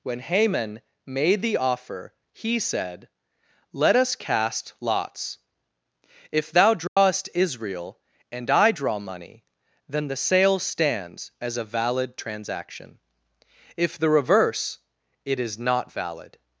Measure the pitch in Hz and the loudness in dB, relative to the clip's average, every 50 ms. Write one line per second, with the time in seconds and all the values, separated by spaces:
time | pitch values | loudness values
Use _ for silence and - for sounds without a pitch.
0 | _ 131 120 123 - - 175 202 220 220 175 127 113 107 104 110 _ _ _ _ | _ -6 -6 -6 -4 0 2 2 2 2 2 0 -2 -4 -6 -12 _ _ _ _
1 | _ 139 131 135 147 170 202 202 185 233 214 165 127 131 123 - - - 101 92 | _ -6 -2 0 2 2 2 2 2 0 0 2 2 0 0 -2 -4 -10 -10 -10
2 | 98 104 _ _ _ _ _ - - 226 240 233 - - - 107 92 90 90 92 | -10 -14 _ _ _ _ _ -6 -4 -2 -2 -2 -2 -2 -2 -2 -4 -4 -8 -12
3 | - _ _ _ _ _ _ _ _ _ _ _ _ _ - 139 143 170 208 247 | -16 _ _ _ _ _ _ _ _ _ _ _ _ _ -2 2 2 4 4 4
4 | 262 254 - _ - - 127 110 110 113 - - - - - _ 120 117 110 98 | 2 2 -2 _ -2 0 0 0 0 0 -2 -6 -10 -12 -16 _ -2 0 0 0
5 | 87 - _ - - - - _ _ _ _ _ _ _ _ _ _ _ _ _ | -2 -4 _ -12 -12 -12 -12 _ _ _ _ _ _ _ _ _ _ _ _ _
6 | _ _ - - - - - 156 151 - - 170 190 220 226 170 - - _ 196 | _ _ -20 -20 -16 -4 -4 -4 -4 2 4 6 6 6 4 2 -4 -2 _ 4
7 | 196 190 175 - - - - 175 190 165 131 113 113 101 95 87 87 92 - _ | 4 4 2 0 -8 -4 0 0 0 0 -2 -6 -6 -6 -6 -6 -8 -10 -12 _
8 | _ _ _ _ _ _ 120 123 123 113 135 160 202 226 214 143 139 123 110 104 | _ _ _ _ _ _ -10 -6 0 2 4 4 4 4 2 0 -2 -2 -2 -2
9 | 101 95 92 90 87 92 101 113 _ _ _ _ _ _ _ _ _ - 131 151 | -6 -8 -10 -10 -12 -16 -18 -20 _ _ _ _ _ _ _ _ _ -6 -4 -4
10 | 147 139 135 131 - - 185 185 190 196 196 185 - - - - 160 147 123 104 | -2 -2 -4 -4 0 2 4 4 4 4 2 2 -2 -6 -2 0 0 0 0 -2
11 | 90 87 90 87 - - _ _ 123 123 117 120 113 107 113 113 113 120 127 127 | -6 -10 -12 -14 -16 -16 _ _ -6 -4 -4 -4 -6 -4 -2 -2 0 0 0 -2
12 | 131 127 _ - - 117 107 107 107 107 95 87 87 - - - - - - _ | -2 -4 _ -10 -8 -8 -8 -8 -6 -6 -6 -8 -8 -10 -14 -16 -16 -16 -20 _
13 | _ _ _ _ _ _ _ _ _ _ _ _ _ - - - 175 160 - - | _ _ _ _ _ _ _ _ _ _ _ _ _ -18 -4 -4 -4 -4 0 0
14 | 151 156 151 147 131 131 185 226 185 120 110 - - - - _ _ _ _ _ | 2 4 4 4 6 6 4 6 6 2 0 -4 -8 -8 -10 _ _ _ _ _
15 | _ _ _ _ _ 135 135 127 123 113 101 107 120 127 127 123 - - - 104 | _ _ _ _ _ -4 -2 -2 -2 -4 -6 -4 0 0 0 0 -2 -4 -6 -6
16 | 90 87 82 82 87 87 - _ _ _ _ _ | -6 -6 -8 -10 -14 -18 -20 _ _ _ _ _